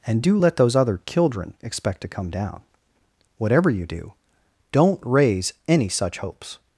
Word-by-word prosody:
"And 115 Hz, -1 st, -1 dB
do 195 Hz, -, +3 dB
let 175 Hz, -4 st, +3 dB
those 125 Hz, -1 st, +3 dB
other 115 Hz, -8 st, +2 dB
children 135 Hz, -, -1 dB
expect -, -, -6 dB
to -, -, -9 dB
come 95 Hz, -3 st, -8 dB
down. 100 Hz, +2 st, -7 dB, 0.8 s
Whatever 165 Hz, -, +3 dB
you 95 Hz, -, -3 dB
do, 85 Hz, 0 st, -12 dB, 0.6 s
don't 175 Hz, +6 st, +4 dB
raise 120 Hz, -8 st, +2 dB
any 160 Hz, -, +3 dB
such 90 Hz, -, -3 dB
hopes." -, -, -12 dB
120 Hz, 160 wpm, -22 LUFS, 95-165 Hz, 0.8 s, don't